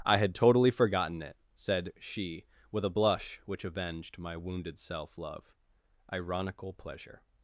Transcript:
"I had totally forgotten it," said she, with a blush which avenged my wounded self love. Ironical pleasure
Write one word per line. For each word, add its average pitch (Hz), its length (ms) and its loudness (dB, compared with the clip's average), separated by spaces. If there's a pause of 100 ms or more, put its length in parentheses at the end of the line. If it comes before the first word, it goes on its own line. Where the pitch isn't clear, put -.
"I 101 120 6
had 101 180 2
totally 123 380 8
forgotten 90 520 2
it," 78 140 -12 (180)
said 90 440 -2
she, 87 460 -8 (260)
with 104 140 0
a 90 100 0
blush 104 540 2
which 98 180 -6
avenged 85 540 -6
my 85 180 -6
wounded 85 420 -6
self 78 400 -8
love. 78 380 -10 (560)
Ironical 92 640 -4
pleasure - 480 -16 (240)